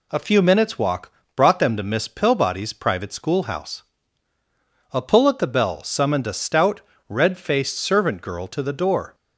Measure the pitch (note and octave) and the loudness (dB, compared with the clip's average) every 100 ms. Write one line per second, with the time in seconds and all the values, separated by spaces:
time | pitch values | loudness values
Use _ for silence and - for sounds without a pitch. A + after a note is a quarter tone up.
0 | _ D3+ - G#3 F3+ G3 A3 - G2+ F2+ | _ -8 2 4 6 4 2 0 -2 -2
1 | - _ _ - C#3+ - C#3 G#2+ G2 A2 | -8 _ _ 4 4 4 0 0 -2 -4
2 | - - G#3+ A#3 G#2 F2+ G#2+ - A#2 F#2 | -4 -2 0 2 0 -2 -8 -4 -2 -2
3 | G2 - - F#3 E3+ D#2+ - - _ _ | -6 -8 -2 -2 -2 -8 -10 -18 _ _
4 | _ _ _ _ _ _ _ _ _ C3+ | _ _ _ _ _ _ _ _ _ -6
5 | - G#3+ C#4 C4+ C#3+ B2+ G2+ D#2+ - - | 4 4 4 0 -2 0 0 -2 -8 -2
6 | C#3 D3 A2+ F#2 - D#3+ F#3 - _ _ | 0 0 -4 -8 -2 2 2 -2 _ _
7 | _ G#2+ E3+ F3+ - C#3 C3+ - - G3+ | _ 0 0 0 -2 -2 -2 -6 0 0
8 | F3+ F#2 - F2 F#2+ - C3+ C#3 F#3 D#3+ | 0 -4 -8 -8 -8 -6 -6 -2 -2 -2
9 | E2 _ _ | -4 _ _